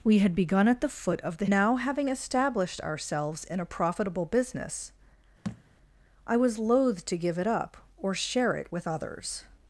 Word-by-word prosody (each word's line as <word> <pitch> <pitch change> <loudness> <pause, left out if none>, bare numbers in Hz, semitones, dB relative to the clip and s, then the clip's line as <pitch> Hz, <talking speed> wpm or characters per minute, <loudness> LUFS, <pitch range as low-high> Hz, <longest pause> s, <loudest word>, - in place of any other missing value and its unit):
We 215 -2 +7
had 200 -2 +5
begun 195 +3 +4
at 245 +1 +4
the 300 - +1
foot 180 -9 -3
of 165 +1 -6
the 205 - -2
now 200 +5 +5
having 280 +1 -1
established 260 -7 0
ourselves 150 0 -4
in 175 +3 -5
a 175 - -3
profitable 175 +1 -2
business, 250 +7 -2 1.3
I 230 - +2
was 245 -2 +3
loath 235 -4 +3
to 180 - -1
give 175 0 -2
it 180 +4 -1
up 230 -3 -1 0.2
or 195 0 -2
share 235 +3 +2
it - - -8
with 175 0 -6
others. 160 -2 -6
200 Hz, 175 wpm, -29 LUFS, 175-245 Hz, 1.3 s, We